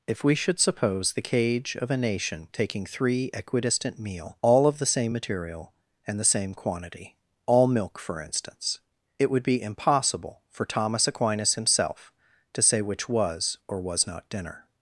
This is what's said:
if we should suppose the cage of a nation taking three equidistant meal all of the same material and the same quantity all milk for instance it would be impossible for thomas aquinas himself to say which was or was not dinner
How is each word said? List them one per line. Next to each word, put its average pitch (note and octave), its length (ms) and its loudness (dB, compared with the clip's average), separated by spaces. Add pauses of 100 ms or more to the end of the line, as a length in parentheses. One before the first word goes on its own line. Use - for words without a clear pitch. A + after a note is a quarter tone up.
if - 160 -2
we D3 120 6
should F3 240 -2
suppose F#2+ 540 2
the A#2 100 -4
cage A#2+ 540 0
of B2 140 -4
a C#3 60 2
nation G2 560 -2
taking G2+ 340 -2
three B2+ 480 0
equidistant A#2+ 640 -2
meal F#2 420 -10
all B2 240 8
of D3 120 4
the C#3+ 80 -2
same A#2 280 0
material E2+ 640 -6 (320)
and G#2 120 -4
the G#2+ 60 -4
same G2 300 0
quantity - 640 -8 (280)
all B2 220 8
milk A2+ 300 0
for E2 240 -8
instance - 580 -6 (380)
it C#3 120 4
would B2+ 120 0
be B2+ 200 2
impossible G#2+ 880 0
for - 160 -4
thomas A2 420 0
aquinas G#2+ 480 0
himself - 560 -2 (420)
to B2+ 80 0
say - 180 4
which G2+ 280 -4
was G2 500 -2 (100)
or G2 120 -4
was F2+ 260 -2
not E2+ 240 -12
dinner F2 380 -10 (140)